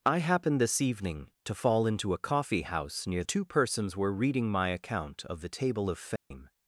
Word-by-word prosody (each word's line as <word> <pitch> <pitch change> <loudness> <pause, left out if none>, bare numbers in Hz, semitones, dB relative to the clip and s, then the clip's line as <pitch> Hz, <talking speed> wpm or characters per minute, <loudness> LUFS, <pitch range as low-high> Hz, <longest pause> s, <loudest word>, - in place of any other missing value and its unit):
I 165 - +5
happened 170 -4 +3
this 120 +3 +4
evening 95 - -2 0.2
to - - -3
fall 115 0 +3
into 105 -3 0
a 90 - +1
coffee 145 +7 0
house - - -4
near 90 -1 -1
two 200 - -1
persons 110 - +1
were 100 0 +1
reading 120 +2 +1
my 95 -2 +2
account 85 -4 -5
of 85 -3 -8
the 90 - -8
"Table 105 -5 -1
of - - -8
Fame." 65 -1 -10
105 Hz, 200 wpm, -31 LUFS, 90-135 Hz, 0.2 s, I